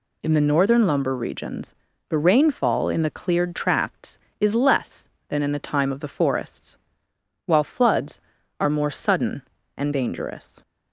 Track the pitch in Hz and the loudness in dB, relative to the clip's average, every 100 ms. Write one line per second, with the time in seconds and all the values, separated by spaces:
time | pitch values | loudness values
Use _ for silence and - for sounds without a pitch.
0 | _ _ 151 156 147 147 202 233 202 143 | _ _ 0 2 4 2 4 4 2 0
1 | 135 127 110 - - - - _ _ _ | -2 -4 -4 -6 -8 -8 -10 _ _ _
2 | _ 156 160 233 311 - 127 120 165 170 | _ 0 4 4 2 2 0 0 0 0
3 | 156 - - 170 175 170 - 147 82 _ | -2 -4 -2 0 -2 -2 0 2 0 _
4 | - - _ _ 214 226 269 190 - - | -18 -18 _ _ 0 2 2 2 -2 -18
5 | - _ _ 147 143 143 - 143 135 139 | -20 _ _ -2 -2 -4 -2 0 0 -2
6 | 143 - 151 131 - - - - _ _ | -8 0 0 0 -6 -16 -20 -20 _ _
7 | _ _ _ _ - 156 147 - 240 127 | _ _ _ _ 0 2 2 0 2 2
8 | 139 - _ _ _ _ 147 151 147 - | -2 -14 _ _ _ _ -2 0 -2 -2
9 | - 175 117 143 _ _ _ - 147 143 | 0 0 0 -4 _ _ _ -6 -4 -2
10 | 120 - 60 - - - _ _ _ | -2 -4 -8 -10 -16 -20 _ _ _